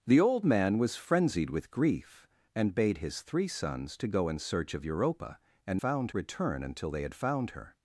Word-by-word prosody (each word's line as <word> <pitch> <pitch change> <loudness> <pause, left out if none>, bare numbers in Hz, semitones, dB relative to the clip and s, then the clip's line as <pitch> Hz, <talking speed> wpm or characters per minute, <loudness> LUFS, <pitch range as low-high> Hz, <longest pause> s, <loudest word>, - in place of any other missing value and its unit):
The 275 - +10
old 250 -7 +5
man 105 - +5
was 120 0 +2
frenzied 165 - +2
with - - -5
grief, - - 0 0.3
and 105 -4 +1
bade 105 -3 +3
his - - -6
three 180 +5 -1
sons 70 - -5
to 125 - -3
go 100 -5 +1
in 80 -1 -4
search - - -3
of 70 - -6
Europa 80 0 -2 0.3
and 95 0 -1
found 125 +3 0
return 65 - -3
until 70 +3 -6
they 75 -1 -4
had 70 - -7
found 130 -2 -1
her. - - -15
105 Hz, 200 wpm, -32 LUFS, -, 0.3 s, The